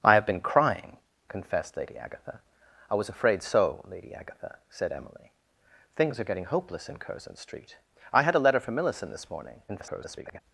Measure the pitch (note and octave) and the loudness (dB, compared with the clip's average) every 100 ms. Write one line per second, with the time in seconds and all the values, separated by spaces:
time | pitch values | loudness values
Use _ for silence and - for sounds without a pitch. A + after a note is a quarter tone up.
0 | A2 G#2+ G#2 F#2 - C#3+ D3 F2 - - | 10 8 6 -2 4 4 4 0 -8 -20
1 | _ _ _ G2 - F2+ - D2 C#2 A#1+ | _ _ _ -12 -4 -4 -4 -8 -8 -10
2 | A1+ - - - _ _ _ _ - G#2 | -14 -14 -16 -16 _ _ _ _ -4 -2
3 | G2+ - A#2+ F#2+ - A2+ F2 - - F2+ | -2 2 2 4 2 4 4 0 -12 -14
4 | - - - - - - _ - F2+ C#2+ | -14 -14 -16 -14 -14 -14 _ -6 -4 -4
5 | - - - _ _ _ _ _ _ - | -10 -18 -20 _ _ _ _ _ _ -2
6 | D#3 A#2 A2 F#2 F#2 E3 F3+ E2+ - - | 0 0 -4 -4 -2 -4 -4 -10 -10 -12
7 | - - - - - - - - _ _ | -10 -10 -12 -18 -16 -16 -16 -20 _ _
8 | - B2+ D3+ E3+ C3+ C3 - B2 E3+ - | 2 4 4 6 6 4 -2 -2 -2 -4
9 | F2+ - - D#2 A#1+ A#1 - G2+ - - | -10 -12 -12 -12 -12 -18 -12 -12 -10 -10
10 | - - - - _ | -10 -14 -16 -18 _